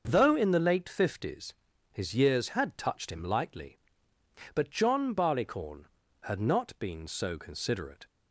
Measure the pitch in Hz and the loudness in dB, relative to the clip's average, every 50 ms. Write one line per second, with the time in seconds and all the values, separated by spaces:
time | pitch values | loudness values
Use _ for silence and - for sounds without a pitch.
0 | _ - 117 185 254 302 302 302 226 196 180 170 165 175 180 185 180 - - - | _ 4 6 6 6 6 6 4 4 4 4 4 4 2 2 0 -2 -6 0 0
1 | - - - - - 78 67 - - - - _ _ _ _ _ _ _ _ - | 0 0 0 -6 -8 -8 -8 -10 -14 -16 -16 _ _ _ _ _ _ _ _ -8
2 | 95 82 - 123 135 139 131 123 113 - - 233 269 175 - - - - - - | -8 -4 2 4 4 4 4 2 0 -2 -2 -2 -2 -2 -4 -4 -4 -4 -4 -4
3 | - - 85 82 82 87 101 117 156 - - 85 73 69 - _ _ _ _ _ | -10 -10 -10 -8 -4 -2 -2 -2 -2 -4 -10 -14 -14 -14 -16 _ _ _ _ _
4 | _ _ _ _ _ _ _ - - - _ 156 143 - - - 214 233 254 277 | _ _ _ _ _ _ _ -20 -20 -4 _ -2 -2 -2 0 2 2 4 4 2
5 | 277 262 214 190 180 160 147 131 110 - - 98 80 76 76 71 71 _ _ _ | 0 -2 0 2 2 2 2 0 -2 -4 -6 -8 -8 -8 -10 -14 -18 _ _ _
6 | _ _ _ _ - - 107 92 107 120 170 240 240 - - _ 113 95 85 80 | _ _ _ _ -6 -6 -2 0 2 2 2 2 0 -4 -8 _ -6 -6 -6 -8
7 | 80 80 - - - 92 85 78 - - 78 - - - 120 - 78 69 71 _ | -10 -10 -6 -4 -4 -4 -4 -6 -10 -12 -10 -6 -2 -2 -2 -2 -4 -10 -12 _
8 | - _ _ _ _ _ | -20 _ _ _ _ _